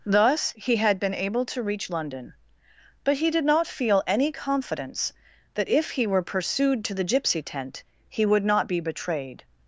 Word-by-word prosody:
Thus 215 +9 +4
he 235 +2 +1
had 210 -3 +3
been 195 0 -1
able 205 +7 -1
to 250 0 -4
reach 205 -2 -3
London; 145 -6 -6 0.7
but 280 0 +2
he 320 +3 +2
did 325 -2 +1
not 310 +2 +4
feel 210 -7 +2
any 255 - +2
confidence 275 -2 -3 0.4
that - - -2
if 310 - +2
he 245 -5 0
were 190 -2 +2
pursued 225 +8 0
to 200 - -3
the 190 - -1
gipsy 180 - +1
tent 135 -2 -8 0.3
he 220 -4 0
would 210 -1 +4
not 210 -2 +2
be 175 -1 0
betrayed. 160 -5 -5
210 Hz, 180 wpm, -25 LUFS, 185-270 Hz, 0.7 s, Thus